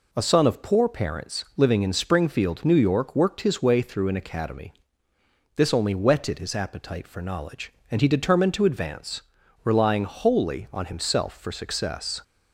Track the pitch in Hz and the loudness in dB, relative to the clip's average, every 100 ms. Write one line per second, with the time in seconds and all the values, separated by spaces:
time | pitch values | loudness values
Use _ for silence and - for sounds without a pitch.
0 | _ - - 180 139 - - 202 240 - | _ -6 2 4 4 2 0 0 0 -2
1 | 85 78 - - - - 135 110 98 92 | -6 -6 -8 -12 -10 2 4 4 2 -2
2 | - 170 165 - 92 82 151 170 101 98 | 2 2 2 0 0 0 2 4 4 2
3 | 131 127 185 - 214 - 123 120 120 - | 0 0 0 0 -2 0 2 2 0 -2
4 | 95 95 - 85 78 67 - _ _ _ | -2 -2 -6 -8 -8 -10 -16 _ _ _
5 | _ _ _ _ _ - 151 127 104 95 | _ _ _ _ _ 0 2 2 0 2
6 | 107 147 - - 92 107 95 92 - 87 | 2 2 -2 -8 -6 -6 -6 -10 -10 -12
7 | - - 92 90 73 - - _ _ 110 | -10 -10 -8 -8 -8 -14 -16 _ _ 0
8 | 143 139 156 180 190 180 196 120 80 - | 2 2 2 2 2 2 0 0 -8 -8
9 | - - _ _ _ _ 117 110 110 104 | -12 -14 _ _ _ _ 2 4 4 2
10 | 101 - 226 247 90 65 - 104 92 85 | -2 0 2 2 0 -4 -8 -8 -8 -6
11 | - - - - 90 - - - 92 - | -2 -2 -2 -8 -12 -10 -8 -6 -6 -6
12 | - - _ _ _ | -10 -10 _ _ _